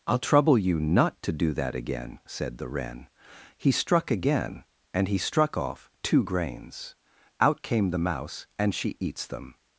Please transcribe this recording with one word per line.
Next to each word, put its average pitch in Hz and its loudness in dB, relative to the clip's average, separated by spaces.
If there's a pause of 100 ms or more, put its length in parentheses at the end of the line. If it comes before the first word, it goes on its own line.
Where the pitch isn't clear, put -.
"I'll 120 2
trouble 147 6
you 90 2
not 90 2
to - -2
do 78 0
that 65 -2
again," 60 -6
said 64 -8
the 67 -6
wren. 64 -6 (480)
He - 2
struck - 0
again, 113 -2 (320)
and 95 2
he 98 0
struck - 0
off 69 -6 (100)
two 139 4
grains. 73 -4 (460)
Out 143 4
came 104 2
the 85 0
mouse 80 -4 (100)
and 104 2
she - -4
eats - -6
them. 65 -10 (240)